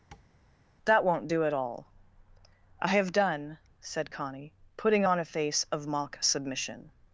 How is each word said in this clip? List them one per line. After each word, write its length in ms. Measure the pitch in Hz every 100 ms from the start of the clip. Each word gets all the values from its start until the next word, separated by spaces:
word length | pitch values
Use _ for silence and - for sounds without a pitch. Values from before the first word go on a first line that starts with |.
| _ - _ _ _ _ _ _ -
That 180 | 220
won't 240 | 180 160 147
do 180 | 165
at 80 | 156
all." 360 | 143 127 117 - - - - - - - _ _ -
"I 60 | 185
have 240 | 196 190
done," 480 | 202 190 151 147 156 - _
said 320 | - 160 151
Connie, 420 | - 139 135 147 _ - -
putting 300 | 220 208
on 160 | 190 180
a 40 |
face 400 | 160 165 151 - -
of 160 | 156 147
mock 300 | 147 143 -
submission. 720 | - 147 135 131 - 110 - _ -